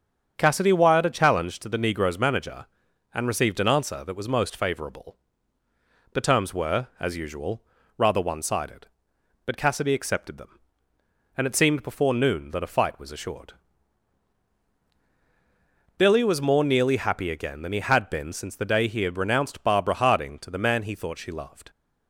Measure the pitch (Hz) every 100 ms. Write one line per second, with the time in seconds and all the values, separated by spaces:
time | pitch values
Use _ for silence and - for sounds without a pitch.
0 | _ _ _ - 156 143 190 180 165 160
1 | 170 - 156 98 85 - 113 113 113 101
2 | 92 87 135 117 - 65 - _ _ _
3 | _ 120 120 110 120 98 101 143 - 69
4 | 78 92 104 127 104 - 95 82 73 -
5 | - _ _ _ _ _ _ _ _ _
6 | _ - 147 127 95 90 80 101 131 _
7 | 90 87 78 73 78 113 _ _ _ -
8 | 110 101 87 78 - 98 71 - - _
9 | _ _ _ _ - - 147 - 139 135
10 | - 90 - 71 - _ _ _ _ _
11 | _ _ _ - 131 - 156 147 - -
12 | 139 123 135 85 71 87 85 - 92 -
13 | 71 76 - 67 - _ _ _ _ _
14 | _ _ _ _ _ _ _ _ _ _
15 | _ _ _ _ _ _ _ _ _ _
16 | 196 220 233 156 143 143 147 127 127 131
17 | 107 90 90 78 80 73 85 101 110 131
18 | 95 80 76 - 98 - 101 110 113 110
19 | 92 87 95 127 143 - - 104 95 92
20 | 127 107 71 73 - 92 117 117 107 101
21 | 85 82 - 80 69 - - _ _ _